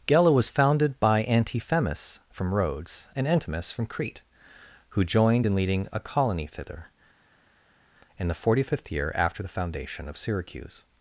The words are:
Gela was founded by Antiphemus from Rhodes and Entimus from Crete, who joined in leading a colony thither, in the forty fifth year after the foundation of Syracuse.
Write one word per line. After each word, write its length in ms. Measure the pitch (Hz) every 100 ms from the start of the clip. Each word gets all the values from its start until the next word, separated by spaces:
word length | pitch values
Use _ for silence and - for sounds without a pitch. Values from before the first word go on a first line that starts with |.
| -
Gela 240 | 151 175
was 180 | 139 120
founded 500 | - 139 147 147 131
by 240 | 107 107
Antiphemus 960 | 113 117 113 117 - 165 101 73 - - _
from 220 | - 92
Rhodes 540 | 101 85 69 87 - -
and 120 | - 135
Entimus 440 | 165 - 80 -
from 140 | -
Crete, 380 | 113 - - - _ _ - - - - _
who 140 | -
joined 400 | 90 110 113 120
in 100 | 113
leading 340 | 98 95 95 98
a 80 | -
colony 460 | - - 131 87 76
thither, 440 | - 69 82 82 _ _ _ _ _ _ _ _ _ _ _ _ -
in 100 | 90
the 60 |
forty 280 | 85 117 120
fifth 300 | 135 - -
year 200 | 73 73 -
after 260 | 85 -
the 80 | 92
foundation 600 | - 87 76 - - 71
of 80 | -
Syracuse. 680 | - 101 85 62 - - _ _